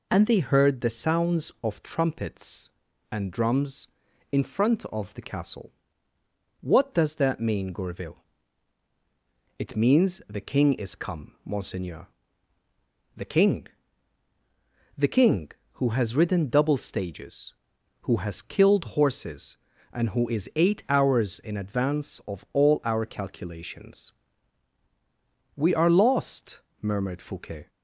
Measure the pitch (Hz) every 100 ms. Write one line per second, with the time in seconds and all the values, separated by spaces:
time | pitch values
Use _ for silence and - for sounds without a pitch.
0 | _ 190 214 220 139 139 143 131 120 -
1 | 165 165 170 170 - - 113 - - -
2 | 165 - 90 - - - - _ _ _
3 | _ 107 98 87 113 135 143 - - _
4 | _ _ _ 139 135 - 208 226 - 107
5 | 98 - - 92 85 - - _ _ _
6 | _ _ _ _ _ _ 131 226 - -
7 | 156 - 135 - 113 104 95 90 90 87
8 | 82 - _ _ _ _ _ _ _ _
9 | _ _ _ _ _ _ 107 107 117 147
10 | 190 175 - 104 - 139 147 131 101 -
11 | - 85 - _ - 104 98 95 90 80
12 | 87 _ _ _ _ _ _ _ _ _
13 | _ - 101 156 202 104 - _ _ _
14 | _ _ _ _ _ _ _ _ _ -
15 | 139 - 240 107 76 - _ _ 123 117
16 | 117 123 170 180 139 143 151 135 - 110
17 | 90 80 73 - - _ _ _ _ _
18 | - 113 101 - - - 196 202 113 -
19 | 143 - - 71 - - _ _ _ 117
20 | 117 117 120 113 - - 185 208 - 139
21 | 139 123 104 - - 104 98 123 131 147
22 | 143 - - 101 - 139 147 151 117 113
23 | 110 - 95 - 90 82 82 - 78 -
24 | - _ _ _ _ _ _ _ _ _
25 | _ _ _ _ _ - 160 160 170 170
26 | 226 254 - - - - _ _ 104 104
27 | 98 92 - 92 - 80 - _